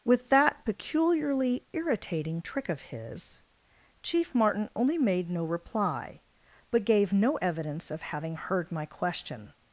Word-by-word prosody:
With 245 Hz, +1 st, +3 dB
that 275 Hz, +2 st, +6 dB
peculiarly 280 Hz, -, +1 dB
irritating 170 Hz, -, -2 dB
trick 270 Hz, +6 st, -6 dB
of 160 Hz, -5 st, -2 dB
his, 115 Hz, -2 st, -8 dB, 0.6 s
Chief 340 Hz, -2 st, 0 dB
Martin 215 Hz, -3 st, +3 dB
only 265 Hz, +9 st, +2 dB
made 185 Hz, -, +2 dB
no 175 Hz, -1 st, -2 dB
reply 170 Hz, +6 st, -3 dB, 0.5 s
but 235 Hz, -4 st, +3 dB
gave 205 Hz, -3 st, +4 dB
no 215 Hz, +9 st, +4 dB
evidence 160 Hz, -3 st, -3 dB
of 155 Hz, +1 st, -6 dB
having 160 Hz, +2 st, -5 dB
heard 180 Hz, +1 st, -2 dB
my 155 Hz, -2 st, -3 dB
question. 150 Hz, -9 st, -5 dB
200 Hz, 135 wpm, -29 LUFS, 165-255 Hz, 0.6 s, that